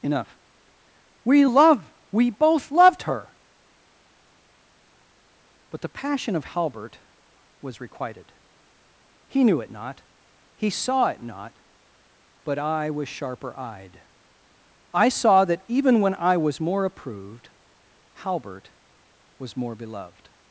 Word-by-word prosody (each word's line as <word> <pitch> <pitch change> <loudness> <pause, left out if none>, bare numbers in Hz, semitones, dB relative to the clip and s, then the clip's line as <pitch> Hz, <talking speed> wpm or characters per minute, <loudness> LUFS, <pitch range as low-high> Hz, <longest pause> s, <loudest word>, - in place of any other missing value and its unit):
Enough, - - -4 0.9
we 280 +4 +6
love 280 - +5 0.2
we 240 +4 +3
both 310 +4 +1
loved 360 +2 +7
her! - - -7 2.3
But - - -12
the - - -7
passion 275 -8 -4
of 155 - -4
Halbert 170 -3 -6 0.6
was - - -12
requited. - - -12 0.9
He 270 -1 +1
knew 230 - +4
it - - -14
not, - - -13 0.5
he 215 -1 -2
saw 260 +6 0
it - - -7
not 120 -2 -14 0.9
but 145 0 -3
I 155 +1 -3
was 150 -3 -6
sharper 130 -2 -9
eyed. 100 -8 -13 0.9
I 245 - +5
saw 200 -6 +5
that 175 0 -2
even 255 -1 +3
when 195 -1 +2
I 180 0 +1
was 155 -1 -2
more 190 +4 -1
approved, 110 - -12 0.7
Halbert - - -7 0.7
was 125 -4 -12
more 120 -3 -7
beloved. 110 -3 -15
185 Hz, 115 wpm, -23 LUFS, -, 2.3 s, loved